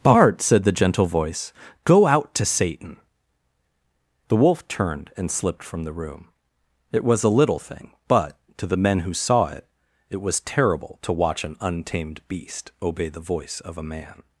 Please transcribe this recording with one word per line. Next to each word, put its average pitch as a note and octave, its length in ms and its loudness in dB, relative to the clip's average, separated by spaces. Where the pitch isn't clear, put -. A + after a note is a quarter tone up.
"Bart," E3+ 380 6
said G#2+ 220 4
the G2+ 80 4
gentle F#2 340 2
voice, D#2+ 480 -4
"go F#3+ 220 6
out C#3+ 260 0
to - 100 -4
Satan." - 540 -4
The A2+ 60 4
wolf D#3+ 320 2
turned D2+ 480 -6
and F2+ 140 -6
slipped - 320 -4
from E2 220 -10
the D#2 100 -10
room. D#2 360 -12
It A2+ 120 -2
was A#2 200 2
a A2 60 4
little G#2+ 300 2
thing, - 340 -18
but, F2 320 2
to - 80 -8
the F#2 160 -2
men G2 200 2
who F2 120 -6
saw A2 360 0
it, - 180 -16
it F#2+ 120 -8
was F#2+ 180 -4
terrible - 640 -2
to - 100 -4
watch E2 300 -2
an D#2 160 -10
untamed E2 680 -6
beast - 440 -12
obey E2+ 280 -6
the D#2 100 -16
voice E2 400 -8
of E2 180 -14
a D#2+ 60 -12
man. D#2 400 -14